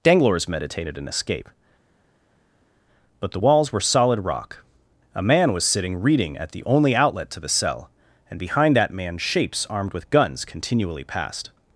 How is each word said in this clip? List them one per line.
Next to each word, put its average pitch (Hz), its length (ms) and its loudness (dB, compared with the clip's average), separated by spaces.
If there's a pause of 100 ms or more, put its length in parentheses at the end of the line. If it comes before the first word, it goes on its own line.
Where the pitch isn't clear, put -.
Danglars 135 440 4
meditated 78 500 -6
an 69 100 -10
escape; - 400 -6 (1700)
but 95 140 -6
the 92 80 -4
walls 143 340 4
were 104 80 0
solid 123 460 2
rock, - 360 -8 (520)
a 92 80 -4
man 139 300 4
was 87 120 -2
sitting 92 360 -2
reading 120 360 0
at 78 160 -10
the - 120 -12
only 139 300 4
outlet 120 360 0
to 85 100 -14
the 80 80 -10
cell, 67 400 -2 (400)
and - 100 -10
behind 143 380 2
that 107 180 4
man 90 240 -6
shapes - 500 -4
armed 98 260 -4
with - 180 -8
guns 113 340 2
continually 92 600 -2
passed. - 460 -8 (240)